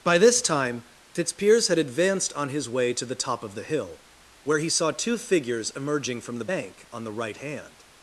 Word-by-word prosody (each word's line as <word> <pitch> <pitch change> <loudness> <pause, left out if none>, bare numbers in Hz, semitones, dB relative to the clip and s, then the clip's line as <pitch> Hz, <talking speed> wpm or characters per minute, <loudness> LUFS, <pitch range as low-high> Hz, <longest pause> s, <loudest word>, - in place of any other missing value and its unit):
By 175 -1 +6
this 240 +5 +8
time 130 - 0 0.3
Fitzpiers 200 +7 +4
had 170 -3 +2
advanced 180 +7 +1
on 145 -1 -4
his 140 -3 -4
way 125 0 0
to 130 - -3
the 130 +1 -7
top - - -3
of - - -11
the - - -9
hill, - - -5 0.4
where 155 +3 +2
he 165 +2 -2
saw 160 -1 +3
two 235 +9 -1
figures 130 - -1
emerging 135 -4 -4
from 120 +1 -9
the 150 +11 -5
bank 190 0 -6
on 115 -1 -10
the 110 - -9
right 105 -1 -6
hand. - - -12
150 Hz, 210 wpm, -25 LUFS, 120-180 Hz, 0.4 s, this